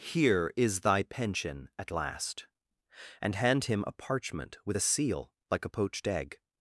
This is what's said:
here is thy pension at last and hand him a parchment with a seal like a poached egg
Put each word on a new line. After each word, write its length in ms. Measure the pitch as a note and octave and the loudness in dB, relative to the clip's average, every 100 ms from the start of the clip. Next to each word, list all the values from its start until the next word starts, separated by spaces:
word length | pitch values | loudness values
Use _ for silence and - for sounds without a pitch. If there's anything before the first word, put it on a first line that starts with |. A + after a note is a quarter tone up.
here 500 | - E3+ C#3 F#2+ E2 - | -2 4 6 6 4 2
is 240 | A#2+ F#2+ | 2 4
thy 220 | G#2 G2 | 4 4
pension 640 | G2+ - A2+ F#2 E2 C#2 C2 - | 2 -4 -2 -2 -4 -8 -10 -10
at 140 | F#2+ | -4
last 560 | E2+ C#2+ - - - - _ _ _ _ - - - | -2 -2 -4 -8 -8 -16 _ _ _ _ -20 -20 -6
and 140 | G#2+ | -4
hand 300 | G2 B2 C#3 | 0 2 2
him 180 | - G#2 | 2 -2
a 60 | - | -2
parchment 680 | - - - - E2 - - | -8 -6 -4 -4 -8 -10 -8
with 120 | - | -4
a 60 | G2+ | 0
seal 520 | - - D3 D#2 B1 _ _ | 0 2 0 -2 -6 _ _
like 140 | F#2 | -2
a 40 | - | -2
poached 400 | - G2 - G#2 | -2 -2 0 -2
egg 320 | F2+ C#2 - _ _ | -2 -4 -12 _ _